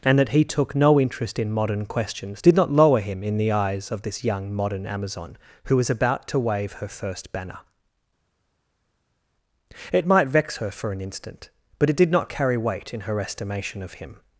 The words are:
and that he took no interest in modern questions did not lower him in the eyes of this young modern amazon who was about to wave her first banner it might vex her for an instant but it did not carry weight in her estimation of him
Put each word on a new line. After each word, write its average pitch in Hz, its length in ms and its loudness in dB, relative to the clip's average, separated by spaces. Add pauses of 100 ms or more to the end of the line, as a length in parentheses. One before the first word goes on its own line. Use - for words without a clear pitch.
and 135 140 4
that 135 120 4
he 147 140 4
took 147 300 0
no 147 260 6
interest 127 380 -2
in 107 140 -2
modern 107 340 -2
questions 104 560 -6
did 170 140 8
not 175 160 2
lower 143 280 6
him 95 240 -6
in 104 140 -2
the 107 140 2
eyes 101 400 -2
of 107 100 -6
this - 220 -8
young 101 280 -4
modern 101 360 -4
amazon 101 500 -8 (280)
who 135 100 2
was 127 140 2
about 123 400 0
to 143 100 0
wave 104 340 -2
her - 140 -10
first - 440 -8
banner 92 280 -10 (2250)
it 175 140 2
might 185 220 6
vex 151 300 0
her 104 120 -4
for 104 220 -6
an 95 100 -6
instant - 480 -12 (280)
but 147 120 4
it 147 60 2
did 170 160 6
not 175 160 2
carry 127 300 0
weight 110 360 -4
in 110 80 -8
her 104 180 -2
estimation 101 640 -6
of 90 120 -10
him - 260 -14 (200)